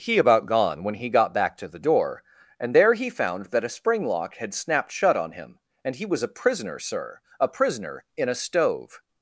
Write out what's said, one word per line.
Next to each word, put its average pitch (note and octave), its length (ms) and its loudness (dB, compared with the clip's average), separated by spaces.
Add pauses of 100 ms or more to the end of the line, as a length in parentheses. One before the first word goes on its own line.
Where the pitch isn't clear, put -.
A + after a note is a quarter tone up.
He A3+ 160 0
about A#2 300 6
gone F#2 360 2
when G#2 120 -2
he A#2+ 140 -8
got G#2+ 220 4
back F#2+ 260 0
to F#2+ 100 -10
the E2+ 100 -14
door, F2+ 460 0 (360)
and B2 140 -4
there F#3+ 220 6
he A#3+ 160 -2
found F#2 380 -4
that A#2 180 0
a A#2+ 40 -6
spring A3+ 380 -2
lock F2 280 -2
had - 200 -10
snapped - 380 -2
shut E3+ 240 2
on E2 160 -4
him, D2+ 260 -16 (260)
and C3 120 -4
he E3 100 -8
was E3+ 160 -2
a A#2 60 -2
prisoner, A#2 500 -4
sir C#2 420 -8 (200)
a - 80 4
prisoner G#2 560 -4 (120)
in C3 140 -2
a B2 60 -2
stove. A2 680 -2 (200)